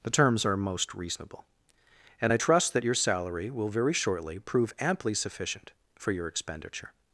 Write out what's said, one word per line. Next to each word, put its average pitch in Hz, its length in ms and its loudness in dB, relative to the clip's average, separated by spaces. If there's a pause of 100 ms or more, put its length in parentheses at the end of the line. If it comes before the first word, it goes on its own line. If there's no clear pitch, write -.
The - 60 -6
terms 123 360 4
are 98 120 2
most 98 360 -4
reasonable, 85 520 -10 (720)
and 113 140 4
I 113 60 6
trust 160 380 4
that 120 120 2
your 120 120 0
salary 90 560 0
will 110 180 -2
very 117 240 0
shortly 87 460 -2
prove 117 400 0
amply 131 360 -2
sufficient - 580 -6 (220)
for - 160 -4
your 87 160 -2
expenditure. - 680 -10 (200)